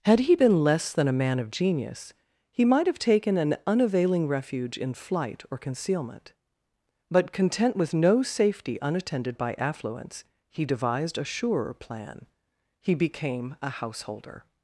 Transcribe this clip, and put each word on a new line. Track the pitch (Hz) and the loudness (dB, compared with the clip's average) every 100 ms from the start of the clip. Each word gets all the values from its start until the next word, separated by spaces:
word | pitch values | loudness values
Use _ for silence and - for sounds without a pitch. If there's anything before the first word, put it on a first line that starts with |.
Had | 208 226 | 6 4
he | 262 | 6
been | 349 254 180 | 6 6 6
less | 147 160 - | 4 2 0
than | - 139 | 0 2
a | |
man | 131 131 127 | 2 0 0
of | 110 | -4
genius, | - 185 160 110 - - _ _ _ _ | -2 0 0 -4 -10 -16 _ _ _ _
he | - | 2
might | 240 262 359 | 4 4 2
have | 302 | 0
taken | 233 214 214 190 | 2 2 2 2
an | 151 143 - | 2 0 0
unavailing | 226 240 185 180 180 151 | 2 2 2 2 2 0
refuge | 139 131 131 123 - | -2 -4 -6 -6 -4
in | 131 | -6
flight | 123 - 180 123 - - | -6 -4 -4 -4 -8 -12
or | 131 | -10
concealment. | 143 127 - 185 120 - - _ _ _ _ _ _ _ _ | -8 -6 -4 -4 -4 -12 -20 _ _ _ _ _ _ _ _
But, | 180 180 | 2 2
content | - 190 - 240 | 0 0 2 0
with | 196 160 | 2 0
no | 165 170 233 | 4 4 4
safety | 254 - 208 196 - 117 | 0 2 0 0 -6 -4
unattended | 143 180 - 139 123 120 | -2 -2 -4 -4 -4 -4
by | 120 - | -6 -2
affluence, | 135 156 107 120 - - - _ _ | -4 -4 -8 -8 -12 -16 -20 _ _
he | - | -6
devised | 139 127 127 123 160 - | -2 0 0 -2 -4 -4
a | |
surer | 143 - 233 175 113 | -6 -4 -2 -2 -2
plan: | - - 113 104 - - _ _ _ _ _ | -8 -12 -12 -12 -16 -20 _ _ _ _ _
he | - | -2
became | 160 165 - 147 123 123 147 | 0 0 -2 -4 -4 -8 -8
a | 143 | -10
householder. | - 117 110 - 107 - - _ _ | -6 -8 -8 -10 -12 -12 -20 _ _